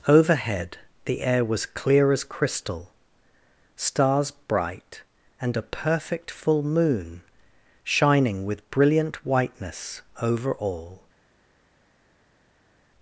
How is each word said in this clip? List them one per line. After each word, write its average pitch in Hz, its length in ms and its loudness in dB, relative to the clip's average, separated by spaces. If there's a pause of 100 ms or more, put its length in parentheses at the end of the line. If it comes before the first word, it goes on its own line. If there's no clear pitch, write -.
Overhead 127 680 4 (280)
the 123 160 -4
air 123 240 2
was 110 220 -4
clear 139 440 2
as 135 120 0
crystal, - 680 -6 (840)
stars 139 560 0
bright, - 720 -4 (360)
and 123 160 -2
a 113 60 -2
perfect - 680 -4
full 156 320 0
moon 135 580 -2 (640)
shining 135 600 2
with 101 280 -6
brilliant 151 520 2
whiteness - 760 -4 (180)
over 117 360 -2
all. 90 480 -8 (2000)